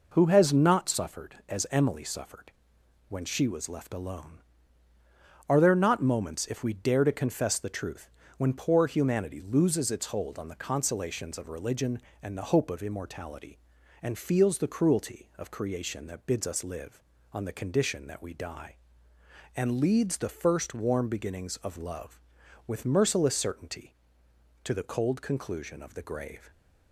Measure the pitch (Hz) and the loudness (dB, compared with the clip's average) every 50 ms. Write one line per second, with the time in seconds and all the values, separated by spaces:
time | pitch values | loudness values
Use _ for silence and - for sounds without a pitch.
0 | _ _ - 165 175 160 190 202 185 139 143 139 151 170 180 190 - - - - | _ _ 4 6 6 8 8 8 8 8 6 6 8 8 6 6 2 -2 -2 -2
1 | 90 82 - - 69 - - - _ - 101 101 - - 131 139 143 127 80 76 | -2 -4 -8 -14 -16 -16 -18 -20 _ -6 -4 -4 -4 0 2 2 2 2 0 -4
2 | 76 - - - - - - - - - _ _ _ _ _ _ _ _ _ _ | -10 -10 -10 -10 -10 -12 -18 -20 -20 -20 _ _ _ _ _ _ _ _ _ _
3 | _ _ 104 92 87 - - - 143 120 90 76 - - 87 80 - - - 90 | _ _ -8 -8 -6 -6 0 0 0 0 0 -4 -8 -8 -10 -12 -10 -10 -8 -8
4 | 92 92 92 85 80 80 82 - _ _ _ _ _ _ _ _ _ _ _ _ | -6 -8 -8 -10 -12 -16 -20 -20 _ _ _ _ _ _ _ _ _ _ _ _
5 | _ _ _ _ - - - - - - 139 151 160 180 185 185 190 214 240 - | _ _ _ _ -20 -20 -20 -16 0 4 6 8 8 8 6 6 4 4 4 4
6 | 135 131 123 113 98 80 78 - - - 104 - - 117 107 95 - 127 123 131 | 4 2 2 2 0 -4 -6 -6 -6 -6 -6 -4 -4 -4 -4 -2 0 2 4 6
7 | 139 147 135 - 131 123 - - 127 104 - - - 98 - - - 87 76 - | 4 4 2 2 -4 -4 -2 -2 -2 -2 -2 -2 -4 -8 -8 -6 -8 -8 -8 -10
8 | - _ _ _ - - - _ 135 131 131 131 - - 165 165 165 151 - 151 | -18 _ _ _ -20 -20 -4 _ 0 0 0 0 2 4 6 6 4 4 2 2
9 | 143 131 120 113 95 76 - 76 90 95 117 143 170 185 160 165 135 117 113 98 | 2 2 2 0 -2 -4 -10 -12 -8 2 4 4 4 4 2 0 -2 -2 -4 -4
10 | - - - 107 85 69 64 - 80 80 80 _ - - 131 143 139 - 127 98 | -6 -4 -4 -4 -4 -4 -8 -10 -12 -12 -12 _ -6 -2 -2 -2 0 -2 -2 -2
11 | 92 82 - - - 82 - - 85 85 80 82 92 113 127 127 135 123 123 117 | -4 -6 -6 -8 -10 -10 -10 -12 -12 -10 -10 -6 -4 -4 -2 0 -2 -2 -2 -4
12 | - - _ _ - 104 101 95 92 - - 165 - - 87 85 101 104 104 101 | -8 -18 _ _ -10 -10 -8 -8 -2 2 2 2 2 2 -8 -6 -6 -6 -6 -8
13 | 90 - - - 87 78 73 - - - - _ _ _ _ _ _ _ - - | -8 -10 -12 -12 -12 -12 -12 -14 -16 -18 -20 _ _ _ _ _ _ _ -18 -10
14 | - 120 113 - - - 180 185 196 202 180 - 156 135 - - 170 160 135 107 | -8 -8 -6 -8 -4 0 4 6 6 4 4 0 -2 -4 0 2 4 4 4 4
15 | - - - - - _ _ - - - - - 107 98 95 85 85 - - 69 | 2 -4 -16 -18 -20 _ _ -14 -14 -12 -8 -6 -6 -4 -4 -6 -6 -8 -10 -10
16 | 69 85 85 - _ - 127 110 - 87 85 - - 92 90 80 69 - - - | -12 -12 -14 -12 _ -2 -2 0 0 -4 -4 -6 -6 -6 -8 -8 -10 -12 -18 -20
17 | _ _ _ _ _ _ - 107 101 90 - - 107 92 87 135 135 - - 73 | _ _ _ _ _ _ -8 -6 -6 -6 -6 -6 -8 0 0 0 0 0 -4 -8
18 | 69 69 80 - - 87 82 - 90 85 80 - 85 - - _ _ _ _ _ | -12 -14 -14 -12 -12 -14 -10 -10 -10 -10 -10 -12 -14 -16 -18 _ _ _ _ _
19 | _ _ _ _ _ - - - - - _ - 127 120 120 127 143 180 214 233 | _ _ _ _ _ -20 -20 -20 -20 -14 _ -4 -2 -2 0 2 4 4 4 4
20 | 233 190 - - - 107 - - - 170 170 170 - - - 117 107 120 123 123 | 2 0 -2 -4 -4 -6 -6 2 2 2 2 2 -2 -6 -6 -2 0 2 2 2
21 | 123 113 113 107 107 101 92 92 92 90 - - - 98 82 82 82 87 82 71 | 2 0 -2 -4 -4 -4 -6 -6 -6 -8 -10 -8 -8 -8 -8 -8 -8 -8 -8 -10
22 | - - - _ _ _ _ _ - - - - _ - 113 - - 123 135 185 | -10 -14 -18 _ _ _ _ _ -20 -20 -20 -18 _ -8 -8 -4 -2 2 4 4
23 | 214 - - 190 156 135 - - - 101 - - - 82 - - - - _ _ | 4 4 4 4 2 4 2 0 -2 -4 -4 -6 -12 -14 -14 -14 -14 -20 _ _
24 | _ _ _ _ _ _ _ _ _ _ _ _ _ - 120 95 87 - - 120 | _ _ _ _ _ _ _ _ _ _ _ _ _ -4 -4 -4 -4 -4 -2 -2
25 | 113 120 131 127 - - 143 127 - - 92 80 71 - 78 69 71 - - 90 | 0 0 -2 -4 -4 -4 -4 -4 -2 -6 -6 -6 -8 -10 -14 -14 -16 -12 -14 -14
26 | 82 - 82 76 73 69 - - - - _ _ _ _ _ _ _ _ | -10 -8 -8 -8 -8 -10 -12 -16 -20 -20 _ _ _ _ _ _ _ _